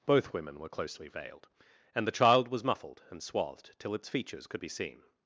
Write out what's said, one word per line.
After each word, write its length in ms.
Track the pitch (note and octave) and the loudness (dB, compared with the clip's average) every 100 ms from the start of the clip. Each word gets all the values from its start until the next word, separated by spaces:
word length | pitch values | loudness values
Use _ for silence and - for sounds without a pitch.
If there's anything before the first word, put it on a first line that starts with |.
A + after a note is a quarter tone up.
Both 280 | - C#3+ - | 6 4 4
women 260 | F2+ D#2 C#2+ | -8 -8 -12
were 100 | D#2 | -10
closely 380 | - D#2+ - D2+ | -6 -8 -8 -12
veiled, 400 | - C#2+ C#2 - _ _ _ _ | -12 -12 -16 -20 _ _ _ _
and 140 | A#2+ A2 | -2 -2
the 40 | |
child 360 | - A#2+ B2+ A#2+ | 6 8 8 4
was 160 | B2 | -2
muffled 400 | B2+ G#2 D2 B1+ - | 0 -2 -4 -16 -16
and 120 | E2+ | -14
swathed 500 | - G#2+ D2+ C2+ - _ | -4 -2 -2 -6 -20 _
till 140 | G#2+ | -6
its 160 | G#2 - | -4 -4
features 380 | C#3 - D#2 - | -4 -4 -10 -10
could 140 | E2+ | -10
be 80 | E2 | -8
seen. 340 | - E2+ B1+ _ _ | -6 -8 -8 _ _